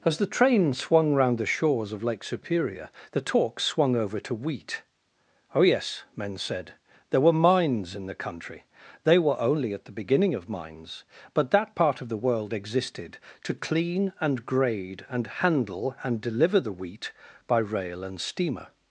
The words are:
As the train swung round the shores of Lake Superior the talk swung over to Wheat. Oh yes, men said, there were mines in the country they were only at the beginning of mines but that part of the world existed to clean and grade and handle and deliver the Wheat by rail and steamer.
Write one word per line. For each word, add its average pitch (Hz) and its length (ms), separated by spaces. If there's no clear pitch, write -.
As 160 140
the 208 80
train 214 480
swung 160 400
round 127 240
the 110 80
shores 113 460
of 104 100
Lake 113 220
Superior 110 680
the 139 100
talk 135 380
swung 135 360
over 107 260
to - 120
Wheat. 123 480
Oh 147 80
yes, 156 440
men 101 240
said, - 340
there 135 100
were 160 260
mines 131 480
in 98 120
the 95 80
country 85 480
they 170 160
were 143 200
only 120 340
at 98 120
the - 60
beginning 135 420
of 92 160
mines 80 540
but 139 160
that 208 240
part 151 260
of 123 80
the 113 80
world 110 340
existed 107 680
to - 100
clean 175 680
and 139 240
grade 110 640
and 120 200
handle 123 760
and 120 180
deliver 135 400
the 117 120
Wheat 92 420
by 117 140
rail 95 440
and 95 160
steamer. 131 500